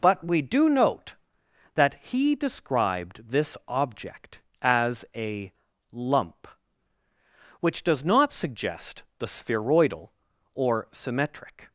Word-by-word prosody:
But 180 -1 +5
we 170 -2 +2
do 275 - +4
note 280 -3 +2 0.6
that - - +4
he 280 +3 +1
described 110 - -2
this 145 +3 0
object 125 -3 -5 0.2
as 120 -1 +3
a 105 -4 -6 0.4
"lump," 120 - -1 1.1
which 170 -1 0
does 155 -5 +1
not 275 - +5
suggest 150 - -6 0.2
the - - -5
spheroidal 135 +7 +1 0.4
or 120 -4 0
symmetric. 140 +4 -5
135 Hz, 100 wpm, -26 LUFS, 115-170 Hz, 1.1 s, But